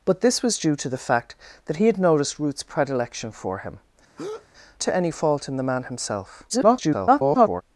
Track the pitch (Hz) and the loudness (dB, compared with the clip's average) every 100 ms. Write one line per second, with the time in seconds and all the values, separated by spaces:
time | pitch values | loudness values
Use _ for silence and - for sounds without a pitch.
0 | - 185 240 - 240 - 160 143 135 127 | 0 2 2 2 -2 0 0 0 -4 -6
1 | - 120 - - - - - 156 220 190 | 0 0 -2 -20 -20 -18 -10 2 2 4
2 | 180 156 143 - 151 135 - - 135 131 | 4 4 2 -2 -4 -4 -6 -2 -2 -2
3 | 120 - 113 - 98 95 - - _ _ | -4 -8 -12 -8 -6 -6 -10 -14 _ _
4 | _ - 381 427 _ - - _ - 185 | _ -14 -12 -12 _ -20 -20 _ -2 0
5 | 175 - 156 143 - 131 131 127 123 120 | -2 0 0 0 -4 -4 -2 -4 -6 -10
6 | - 104 95 - - 233 214 247 156 123 | -6 -6 -6 -18 -6 2 4 4 0 0
7 | 98 285 277 262 220 90 - | 4 4 4 4 4 2 -6